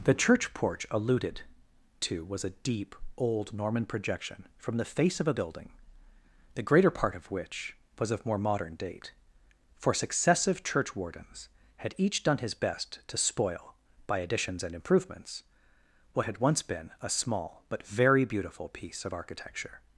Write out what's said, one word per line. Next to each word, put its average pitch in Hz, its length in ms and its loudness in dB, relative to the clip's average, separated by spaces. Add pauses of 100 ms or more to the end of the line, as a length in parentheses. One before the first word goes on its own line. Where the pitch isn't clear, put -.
The 135 120 8
church - 400 4
porch - 340 -2
alluded 113 520 2 (580)
to 82 260 -4
was 95 180 -4
a 95 120 -4
deep, 110 400 -4 (220)
old 113 360 0
Norman 107 320 0
projection - 600 -6 (100)
from 117 200 -4
the - 140 -2
face 175 280 2
of 156 80 2
a 151 60 2
building, 104 400 -4 (840)
the 113 80 -4
greater 170 280 6
part - 240 -2
of 85 140 -16
which - 460 -8 (220)
was 113 120 -2
of 110 160 -2
more 110 120 0
modern 98 380 0
date; - 360 -10 (640)
for - 180 2
successive - 720 2
church - 320 0
wardens - 540 -8 (340)
had - 140 -4
each 196 260 2
done 147 140 4
his 110 160 -4
best - 560 -4
to - 80 -6
spoil, - 580 -2 (320)
by 101 120 2
additions 90 440 -2
and 85 100 -6
improvements, - 680 0 (680)
what 120 140 0
had 101 100 -6
once 131 240 2
been 85 300 -6 (100)
a - 80 -6
small - 580 -4
but - 180 -6
very 131 380 6
beautiful 90 460 -4
piece - 340 -12
of 95 80 -6
architecture. - 680 -10 (160)